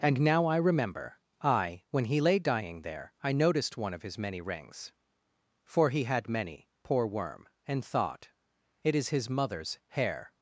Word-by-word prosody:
And 140 -3 +5
now 160 +3 +6
I 160 0 +3
remember, 165 - +1 0.2
I, 90 0 +2
When 135 -4 +1
he 145 +6 +2
lay 175 +6 +5
dying 110 - -2
there, - - -9
I 140 -1 0
noticed 155 -1 +3
one 105 -5 -4
of 85 - -9
his 100 -1 -9
many 100 -4 -5
rings 85 -4 -9 0.7
(For 160 -4 +4
he 145 0 0
had 120 -1 -1
many, 110 -10 -4 0.2
poor 125 -5 +2
worm) 105 -3 -6 0.2
and 135 -3 -2
thought - - -2 0.6
It 155 0 +3
is 145 -5 +1
his 140 -7 -1
mother's 130 -11 -2
hair. - - -3
130 Hz, 175 wpm, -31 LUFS, 100-150 Hz, 0.7 s, now